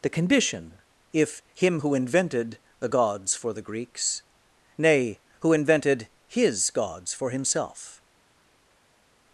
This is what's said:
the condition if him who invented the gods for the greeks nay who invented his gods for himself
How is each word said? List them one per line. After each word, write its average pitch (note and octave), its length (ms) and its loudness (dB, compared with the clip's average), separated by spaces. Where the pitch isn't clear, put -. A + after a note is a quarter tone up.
the D3 80 -2
condition D#3+ 680 0
if D#3 300 0
him F3 260 0
who C#3+ 160 0
invented B2+ 640 0
the B2+ 80 -4
gods G#2 500 0
for A2+ 180 -6
the A2 80 -10
greeks - 640 -8
nay C#3 420 2
who D#3+ 120 4
invented C#3+ 540 2
his D#3+ 460 0
gods F#2 420 -6
for C3 160 -4
himself - 720 -6